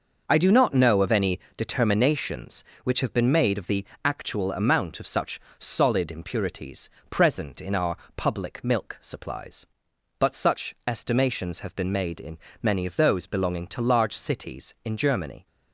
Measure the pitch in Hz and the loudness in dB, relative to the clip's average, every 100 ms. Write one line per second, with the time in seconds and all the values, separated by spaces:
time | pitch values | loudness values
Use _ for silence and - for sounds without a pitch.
0 | _ _ - 156 185 226 247 135 127 101 | _ _ 0 4 6 6 6 6 6 6
1 | 98 110 98 90 - - 113 - 110 104 | 4 4 4 0 -6 -8 -4 0 2 4
2 | 131 151 - 80 - - - - - 123 | 4 2 -4 -6 -6 -8 -8 -8 -2 0
3 | 123 120 120 160 113 101 90 101 - - | 0 2 4 4 2 0 0 -2 -2 -6
4 | 143 - - 110 95 90 110 151 90 - | -4 -4 -4 -2 -2 0 2 2 0 -8
5 | - - - - - _ - - 139 104 | -4 -2 -2 -10 -14 _ -6 2 2 2
6 | 85 80 - 92 90 - 67 - - _ | -2 -6 -6 -2 -2 -6 -12 -8 -10 _
7 | _ - 170 113 76 - 90 98 87 85 | _ 2 2 2 -8 -8 -4 -2 -2 -6
8 | - - 147 107 90 - 123 120 - - | -12 -4 -4 -4 -8 -6 -2 -2 -4 -14
9 | - - - 53 - - - _ _ _ | -10 -10 -8 -10 -10 -14 -16 _ _ _
10 | _ _ - - 175 - - - - 117 | _ _ -2 2 0 0 -6 -6 -6 -4
11 | - 123 131 - 90 85 92 - 92 98 | 0 2 2 -2 -4 -6 -6 -4 -2 0
12 | 90 82 78 82 - - 113 98 90 - | -2 -6 -10 -12 -16 -4 -2 0 -2 2
13 | 156 95 - 98 92 87 87 - 120 120 | 2 2 -2 0 0 -2 -6 -4 2 2
14 | 110 - - 127 - 65 - - - 110 | 2 0 -2 -4 -6 -8 -10 -8 -6 0
15 | 147 117 76 55 _ _ _ | 0 0 -4 -10 _ _ _